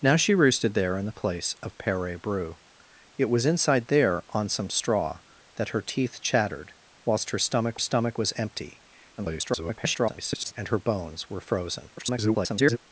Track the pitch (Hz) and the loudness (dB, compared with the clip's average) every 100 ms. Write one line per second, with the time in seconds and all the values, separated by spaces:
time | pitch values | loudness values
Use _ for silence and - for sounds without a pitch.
0 | 135 160 - 196 139 123 110 104 92 95 | 6 4 4 6 6 4 0 2 0 0
1 | 101 - 101 87 - - - - - 95 | -4 -2 -4 -2 -6 -6 -12 -6 -2 -2
2 | 90 87 107 101 82 82 - _ - - | -2 -6 -4 -2 -4 -8 -20 _ -20 -20
3 | - - 120 120 131 170 - 131 117 147 | -16 -2 2 4 4 2 4 2 4 4
4 | 117 87 - 107 104 - 98 - - 107 | 4 2 -2 -2 -2 -4 -2 -2 0 0
5 | 78 78 - - - - - 113 - - | 0 -6 -16 -20 -16 -6 -2 -2 -4 -2
6 | 127 - - 120 104 71 - - - - | -2 -4 0 2 2 -4 -12 -20 -20 -6
7 | - 107 - 101 - 120 117 - - 123 | 0 0 0 -2 0 2 0 -4 0 0
8 | 117 113 107 - 107 - 76 - - - | 0 -2 -4 -2 -4 -6 -12 -14 -20 -20
9 | - - 95 80 - 127 85 113 - - | -18 -8 -6 -4 -4 -4 -4 -4 -4 0
10 | 113 - - - - - 101 110 117 101 | -2 -2 -8 -6 -8 -8 -2 0 0 -2
11 | 82 80 - 95 - 98 87 - - - | -4 -10 -10 -10 -2 -2 -2 -8 -10 -8
12 | - 123 107 110 92 104 143 117 - | -4 0 0 0 0 2 2 2 -4